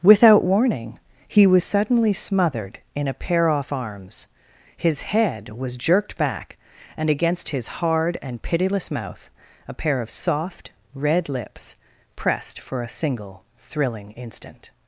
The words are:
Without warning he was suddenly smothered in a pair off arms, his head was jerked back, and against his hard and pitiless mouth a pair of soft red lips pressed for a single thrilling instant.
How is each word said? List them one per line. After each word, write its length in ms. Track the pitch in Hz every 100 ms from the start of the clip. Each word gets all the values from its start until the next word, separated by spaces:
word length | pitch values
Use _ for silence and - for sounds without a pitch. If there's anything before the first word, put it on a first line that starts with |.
Without 400 | 175 214 233 214
warning 540 | 180 196 254 131 117 110 _ _ _
he 180 | 208
was 180 | 196 180
suddenly 520 | - 202 214 240 220
smothered 680 | 196 - 196 170 117 98 - _
in 120 | 147 143
a 60 |
pair 360 | 131 - 175 165
off 240 | 147 135
arms, 540 | 139 117 101 92 - - _ _ _ - -
his 240 | 170 151
head 480 | - 214 208 110 113
was 260 | 117 131
jerked 400 | 123 156 190 202 -
back, 400 | 147 101 - - _ - -
and 140 | - 156
against 400 | 143 170 175 -
his 180 | 135 117
hard 500 | - 165 160 165 170
and 200 | 135 120
pitiless 480 | - 165 185 196 -
mouth 400 | 131 98 - - _ - - -
a 60 |
pair 280 | 127 160 135
of 80 | 113
soft 640 | - - 151 180 - - _ _
red 320 | 135 147 170 165
lips 480 | 131 - - - - _ _ _
pressed 460 | - 190 127 - -
for 200 | - 131
a 60 | 120
single 560 | - 151 120 101 95 _ _
thrilling 540 | - 151 135 113 101
instant. 600 | 107 120 - - - - _